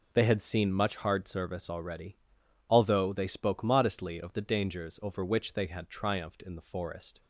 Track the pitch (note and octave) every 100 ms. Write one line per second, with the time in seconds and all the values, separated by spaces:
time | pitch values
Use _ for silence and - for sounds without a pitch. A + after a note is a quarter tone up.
0 | _ - A2+ G#2+ - A2+ G2+ F#2+ G#2+ -
1 | G#2 G2 G2 G2 F2+ F2+ - E2+ F2 E2
2 | F2 - _ _ _ _ - A#2 G#2+ G2+
3 | F#2+ G2 F#2 - G#2+ F#2+ A2 C3+ A#2+ -
4 | F2+ E2+ - - G#2 G#2+ G2 F2+ E2 -
5 | G#2 - F#2 A2 - - F#2 F2+ E2+ -
6 | G#2+ F#2+ D#2+ - - E2+ - F#2 E2 E2
7 | - -